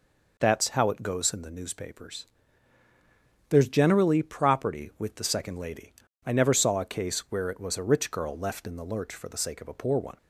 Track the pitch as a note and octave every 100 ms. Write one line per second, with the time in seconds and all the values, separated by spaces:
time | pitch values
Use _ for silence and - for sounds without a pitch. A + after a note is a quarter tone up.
0 | _ _ _ _ A2+ A2 - - A2 G2+
1 | G2+ F#2 F2 G2+ E2 E2+ F2+ - E2+ -
2 | - - - _ _ _ _ _ _ _
3 | _ _ _ _ _ D3 C3+ C#3+ D3+ G3
4 | F#3 D#3 D#3 - C#3+ C3+ A2+ D2 D2 _
5 | A2 - - G2+ G2+ F2+ E2+ E2 - _
6 | _ _ - B2 C3 B2+ A#2 G2 F2+ -
7 | F2+ - - G2 F#2 F2+ F#2+ F2+ F#2+ C#3+
8 | - - D#2 D2 G2 - F2 F2 E2+ G#2+
9 | F2+ - F2 - - D2 - - B2 C3+
10 | D#2+ -